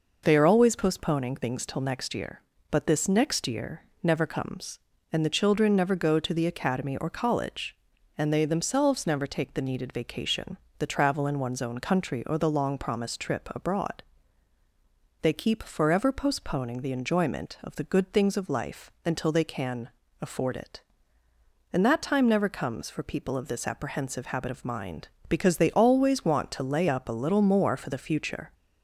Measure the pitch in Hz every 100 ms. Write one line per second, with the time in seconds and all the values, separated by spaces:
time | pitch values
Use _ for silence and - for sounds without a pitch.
0 | _ _ - 151 151 220 240 - 190 -
1 | - 147 123 135 120 123 - 147 135 127
2 | - 107 82 - _ _ _ 151 - 151
3 | - 196 262 - - 110 - 160 _ _
4 | 165 165 160 - - 185 - - _ _
5 | _ 160 156 - 208 208 214 202 180 185
6 | 156 156 - 165 165 - 143 131 135 135
7 | 160 - 240 208 62 - - _ _ _
8 | _ - 151 151 151 160 - 269 285 269
9 | - 143 139 - 139 - 135 127 127 123
10 | 120 - 147 - - 185 _ _ 151 -
11 | 143 147 143 143 127 127 120 120 - 185
12 | - 127 - 156 160 151 139 139 - 117
13 | 117 - - 143 - - 165 196 - -
14 | _ _ _ _ _ _ _ _ _ _
15 | _ _ 165 151 226 220 - - 156 180
16 | 269 262 285 - - 143 120 123 139 127
17 | 123 175 156 71 85 - - - - 190
18 | 190 214 196 196 190 131 73 - - _
19 | 170 160 160 160 156 - 127 123 117 _
20 | _ _ 143 - 127 - - - _ _
21 | _ _ _ _ _ _ _ 175 214 320
22 | - 277 247 214 202 - 135 113 - -
23 | - - - 131 123 120 - 113 143 -
24 | 135 - - 131 127 123 127 117 95 80
25 | - _ - 170 190 170 160 - 240 262
26 | 269 269 165 139 - - 135 147 180 131
27 | - 113 143 208 202 196 139 131 - 139
28 | - 151 - - 160 _ _ _